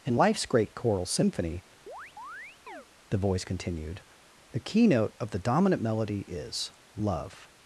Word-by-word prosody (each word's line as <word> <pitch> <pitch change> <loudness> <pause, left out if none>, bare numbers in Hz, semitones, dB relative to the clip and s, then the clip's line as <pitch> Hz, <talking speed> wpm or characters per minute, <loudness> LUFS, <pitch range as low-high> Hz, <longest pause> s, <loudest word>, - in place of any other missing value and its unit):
"In 120 -4 0
Life's 195 - +5
great 105 - +2
choral 100 -7 0
symphony" 90 - 0 1.4
the - - 0
Voice 95 -2 0
continued 90 -2 -7 0.5
"the - - -4
keynote 195 - +4
of 120 -3 -6
the - - -3
dominant 175 - +3
melody 110 -2 -1
is - - -5 0.2
Love! 105 -1 -5
105 Hz, 125 wpm, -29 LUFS, 95-130 Hz, 1.4 s, Life's